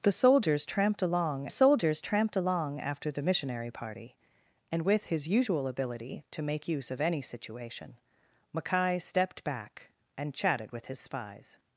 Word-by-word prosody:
The 205 - +6
soldiers 195 - +6
tramped 205 +2 +1
along 165 -6 0
soldiers 265 - +5
tramped 210 0 0
along 170 -6 -1
after 145 +2 -4
the 145 0 -5
missionary 130 -9 0
party, 110 -2 -11 0.5
and 165 0 -1
with 205 +4 +2
his 160 -3 0
usual 190 - +2
ability 125 +1 -5
to 155 - -2
make 150 +2 -4
use 140 -6 -1
of 130 - -6
any 160 -2 +1
situation, 120 -1 -7 0.6
Mackay 180 +3 +1
stepped 185 +1 +1
back 125 -9 -7 0.3
and 145 0 -6
chatted 135 - 0
with 120 -1 -10
his 130 0 -2
spies. 105 -7 -4
150 Hz, 155 wpm, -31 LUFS, 135-185 Hz, 0.6 s, The